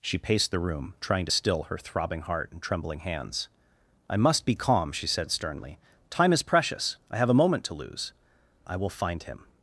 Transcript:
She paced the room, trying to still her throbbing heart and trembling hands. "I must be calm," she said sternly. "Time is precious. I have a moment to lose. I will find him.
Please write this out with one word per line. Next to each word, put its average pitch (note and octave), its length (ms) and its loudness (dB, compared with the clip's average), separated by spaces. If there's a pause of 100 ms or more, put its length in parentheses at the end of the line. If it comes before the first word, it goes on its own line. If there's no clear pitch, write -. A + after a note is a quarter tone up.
She - 160 -4
paced G#2+ 320 0
the F#2 100 -2
room, E2+ 400 -4
trying F#2 280 0
to - 40 -2
still F2 340 0
her F2 140 -6
throbbing E2 440 -4
heart E2 320 -4
and E2+ 100 -12
trembling E2+ 380 -4
hands. D#2+ 480 -6 (600)
"I - 80 -2
must D3+ 280 4
be A#2+ 100 2
calm," E2+ 380 2
she - 140 -6
said - 240 -2
sternly. D2+ 480 -6 (300)
"Time F3+ 220 4
is D#3+ 100 4
precious. - 560 0 (140)
I G#2+ 60 -4
have A#2+ 120 4
a B2 40 6
moment D3+ 320 6
to E2+ 100 -6
lose. - 380 -10 (520)
I F2+ 120 -6
will G2 120 -2
find E2+ 340 -4
him. - 260 -14 (140)